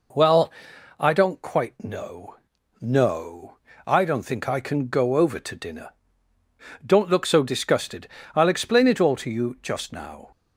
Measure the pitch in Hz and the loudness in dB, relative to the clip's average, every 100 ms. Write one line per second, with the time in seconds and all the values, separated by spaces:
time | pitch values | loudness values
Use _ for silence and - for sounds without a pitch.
0 | _ 135 156 165 - - - - - _ | _ 2 6 6 2 -6 -20 -20 -20 _
1 | 147 156 190 - - 160 123 _ 117 98 | 0 4 2 0 -4 -4 -4 _ -12 -10
2 | 95 87 - - _ _ _ _ 113 135 | -10 -14 -18 -20 _ _ _ _ 0 2
3 | 120 82 82 85 - _ _ - - 151 | 2 0 -10 -16 -20 _ _ -16 0 0
4 | 180 131 - 123 - 135 - 147 127 139 | 2 -4 -4 -6 -4 -6 -4 -4 -2 0
5 | 123 139 165 - - 85 85 78 - _ | 2 2 2 0 -12 -12 -12 -12 -18 _
6 | _ _ _ _ _ _ - - 135 196 | _ _ _ _ _ _ -20 -20 2 4
7 | 180 180 - 165 131 123 - 143 - - | 4 -2 2 2 2 -4 0 -2 -2 -14
8 | - - - 151 170 175 - 233 254 226 | -18 -20 -6 2 2 0 0 4 4 4
9 | 165 127 123 113 120 - - 104 - 85 | 2 0 -4 -4 -4 -6 -8 -8 -8 -12
10 | 76 73 71 _ _ | -14 -16 -20 _ _